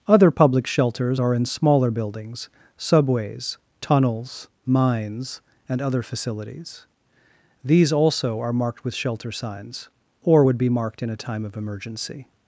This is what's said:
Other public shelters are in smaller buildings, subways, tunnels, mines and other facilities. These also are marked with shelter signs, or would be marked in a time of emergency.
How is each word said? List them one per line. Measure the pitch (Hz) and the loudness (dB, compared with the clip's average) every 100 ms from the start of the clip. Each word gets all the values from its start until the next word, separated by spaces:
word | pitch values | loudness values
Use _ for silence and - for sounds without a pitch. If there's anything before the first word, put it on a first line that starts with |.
| - | 6
Other | 208 185 | 6 6
public | - 147 127 - | 6 4 4 0
shelters | - 123 117 123 131 | 0 0 0 -2 0
are | 123 | 0
in | 120 | 0
smaller | 120 - 156 143 127 | -2 0 4 4 2
buildings, | 113 107 107 110 123 - _ _ _ | -2 -6 -8 -14 -14 -16 _ _ _
subways, | - 160 139 123 107 117 - - _ _ | 2 2 4 -2 -4 -10 -12 -12 _ _
tunnels, | - 143 131 113 127 - - _ | 0 2 2 -2 -10 -16 -20 _
mines | - 131 131 113 107 107 127 - _ _ - | 0 2 2 0 -6 -8 -12 -14 _ _ -8
and | 127 | -6
other | 139 127 | -2 -4
facilities. | 113 113 123 107 107 143 170 - _ _ _ _ _ _ _ _ | -4 -8 -8 -8 -10 -14 -16 -20 _ _ _ _ _ _ _ _
These | 123 170 156 | 2 4 4
also | 147 156 - 127 110 | 4 2 2 -4 -4
are | 120 | -2
marked | 120 120 - | -2 -2 -4
with | 127 | -8
shelter | - 127 113 117 | -6 -6 -6 -10
signs, | - 113 101 110 127 - _ _ _ | -10 -10 -10 -14 -16 -18 _ _ _
or | - 156 | 4 6
would | 131 120 | 6 4
be | 123 | 0
marked | 120 110 - | 0 -2 -6
in | 117 | -8
a | 110 | -8
time | - 110 | -8 -6
of | 107 107 | -6 -8
emergency. | 107 101 113 110 - 143 131 _ | -8 -8 -10 -10 -10 -12 -16 _